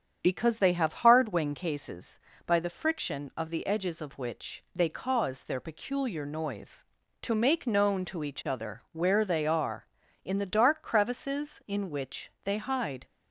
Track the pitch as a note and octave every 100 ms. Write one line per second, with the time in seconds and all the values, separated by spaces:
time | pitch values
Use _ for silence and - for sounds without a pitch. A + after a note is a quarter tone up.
0 | _ _ F#3 F#3 A#3+ A3+ F#3 F3 D#3+ -
1 | A#3 B3 A3 F3 D3 D3 F3+ D3 - F2+
2 | - - _ - - E3+ E3+ - D#4 D#4+
3 | - C#3+ D3 - D#3+ E3 - G#3 F#3 D#3+
4 | D3 - B2 - - - _ - E3 -
5 | B3+ B3+ D3 C3 - C3 - - - C#4
6 | C4+ E3 C#3+ D#3 D#3 G#2 - - _ _
7 | _ _ - A3 A#3+ E4 - G3+ G3+ G3
8 | F#3 F3+ D3 C#3 D3+ B2+ A2+ A2 _ D#3+
9 | F3+ G3+ G3+ D#3+ D3+ D#3+ B2+ A2 _ _
10 | _ _ - G3 G3 G#3+ B3+ D#4 - G#3+
11 | G#3 B3 - C#4 D4 - - G3+ F#3+ C#3+
12 | C#3 - - _ - G#3 G3+ C4 F#3 C3
13 | - _ _